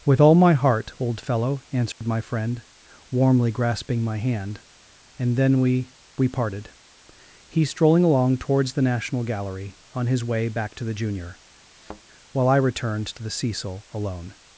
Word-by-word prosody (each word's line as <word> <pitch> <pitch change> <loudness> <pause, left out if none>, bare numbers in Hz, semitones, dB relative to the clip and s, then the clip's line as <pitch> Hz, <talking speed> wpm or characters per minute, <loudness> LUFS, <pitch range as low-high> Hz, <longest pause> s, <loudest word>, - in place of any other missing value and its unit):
"With 135 -2 +4
all 150 +1 +10
my 175 0 +8
heart, 130 -5 +1
old 120 -4 -3
fellow," 130 +2 -2
answered 115 -3 -3
my 115 0 -1
friend, 115 +1 -5 0.5
warmly 125 -2 +4
grasping 120 +1 -2
my 110 -1 -3
hand, 105 -3 -4 0.6
and 120 -1 0
then 135 0 +4
we 125 0 +1 0.3
we 130 - +3
parted, 110 -5 -5 0.8
he 160 - +1
strolling 160 +4 +4
along 130 -6 +3
towards 135 -1 0
the 145 - -1
National 125 0 -1
Gallery 100 -4 -7 0.2
on 125 -2 -3
his 125 -1 0
way 115 -1 -2
back 110 -2 -5
to - - -9
the 115 -1 -5
"Junior," 100 -5 -6 0.9
while 130 -2 +1
I 135 - +6
returned 120 -5 0
to 115 - -9
the 110 - -7
Cecil 100 -4 -5
alone. 95 -4 -8
120 Hz, 160 wpm, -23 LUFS, 110-130 Hz, 0.9 s, all